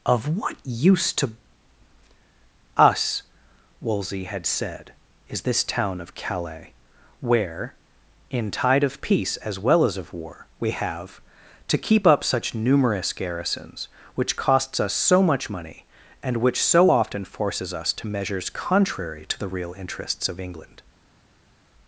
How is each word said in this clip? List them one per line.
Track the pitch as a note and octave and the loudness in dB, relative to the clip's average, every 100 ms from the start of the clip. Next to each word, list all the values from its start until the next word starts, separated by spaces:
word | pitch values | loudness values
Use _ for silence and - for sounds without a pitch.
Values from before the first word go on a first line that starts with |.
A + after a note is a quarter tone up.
"Of | - B2 C3 | 2 2 2
what | F3 - - | -2 -4 -6
use | C3+ A#2 D#3+ F#3+ - | -8 2 4 4 2
to | - B2 A2+ _ _ _ _ _ _ _ _ _ _ _ _ _ | -2 -4 -6 _ _ _ _ _ _ _ _ _ _ _ _ _
Us," | - D3 G2+ - - - _ _ _ _ _ | 6 6 6 -4 -6 -12 _ _ _ _ _
Wolsey | A#2 G#2 F#2+ G2 | -2 -2 -2 -6
had | F#2 G2+ - | -6 -6 -4
said, | - G2+ E2 - - _ _ _ | -4 -4 -8 -14 -20 _ _ _
"is | G#2 | -6
this | C3 A#2+ | -2 -2
town | - - G#2 F2+ | -2 -2 -2 -4
of | F2 | -10
Calais, | - - F#2+ E2+ D#2+ E2 _ _ _ _ _ | -12 -6 -4 -4 -10 -16 _ _ _ _ _
where | B2 A#2 F#2 E2 B2 _ _ _ _ _ _ | 0 2 0 -6 -10 _ _ _ _ _ _
in | B2+ G#2+ | -4 -4
tide | - B2+ C3+ | -2 2 4
of | C#3 - | 2 -2
peace | - F#3 F#2+ - | 0 0 0 -6
as | G#2+ F#2+ | -8 -2
well | G#2+ E3+ | 2 4
as | B2+ F#2 | 4 0
of | E2+ | -8
war | E2+ D#2+ - - _ | -10 -10 -14 -20 _
we | A2+ | -4
have | - G2 E2+ F#2 - - - - - - | -2 -4 -6 -10 -16 -20 -20 -20 -20 -4
to | D3+ | -4
keep | - G#3+ F3+ | 2 4 6
up | D3 | 4
such | - A#2+ - | 2 -4 -4
numerous | A2+ A#2 C#3 B2+ G2+ - | -2 2 4 4 0 -4
garrisons, | - F2+ E2+ F2 - E2 - - - - | -6 -6 -4 -6 -8 -10 -16 -18 -18 -10
which | - - | -4 -2
costs | - - C3+ - - | 0 2 2 2 -2
us | G#2 | -2
so | - - F#3 | 0 4 6
much | F#3 C#3 - | 6 2 -2
money, | F#2+ E2 - _ - - - | -8 -10 -16 _ -20 -20 -8
and | B2+ A#2 | -4 2
which | B2 A#2+ | 2 2
so | - E3+ F3+ | 4 6 6
often | B2+ A2 G2+ | 6 2 -4
forces | G2 - G2+ - F2+ | -8 -4 -4 -2 -6
us | F2 E2 | -4 -6
to | - G#2+ | -6 -6
measures | G2+ G2 F#2+ - | -4 -4 -4 -6
contrary | - - F#3+ F#3+ - E2+ D2+ | -8 0 2 2 0 -8 -8
to | D#2 - | -8 -6
the | G2 | -4
real | F#2 F2 | -4 -6
interests | F2+ F#2 - - - - | -8 -10 -10 -8 -6 -6
of | F2+ | -6
England?" | F#2 E2+ - - _ _ _ _ _ _ _ _ _ _ | -8 -10 -16 -20 _ _ _ _ _ _ _ _ _ _